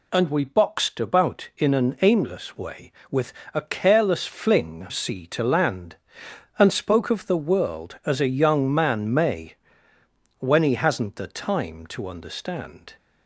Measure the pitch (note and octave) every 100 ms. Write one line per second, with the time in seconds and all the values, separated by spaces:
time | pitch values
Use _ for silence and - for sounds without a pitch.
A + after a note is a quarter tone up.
0 | _ F#3 E3+ D3 C3+ - G3+ - - -
1 | G#2+ F3+ D#3 - - - D3 C3+ B2 C3
2 | F#3+ A3+ A2 F2 - - E2+ - - _
3 | - C3+ B2 - - D#3 - - F3+ A3
4 | G#3 F3 - - A3 G#3 D#2+ D#2+ F#2 -
5 | - F#2+ E2 - A#2 E3 D#3 F#2 F2 -
6 | _ - - - _ - G3+ - - G#3+
7 | - A3 - F3 D3 F#3+ A#2+ D#2+ E2 -
8 | - C3+ C3+ C3 D3+ D3+ C3+ D3+ D#3 A2
9 | G#2+ C3+ E3 E2 D#2+ _ _ _ _ _
10 | _ _ _ _ C3 D3+ D#3 A2+ D#3 -
11 | G#2 - F#2+ - - F#3+ F2 D#2+ E2 -
12 | F#2+ F2 E2 - - E3+ C#2+ - - -
13 | _ _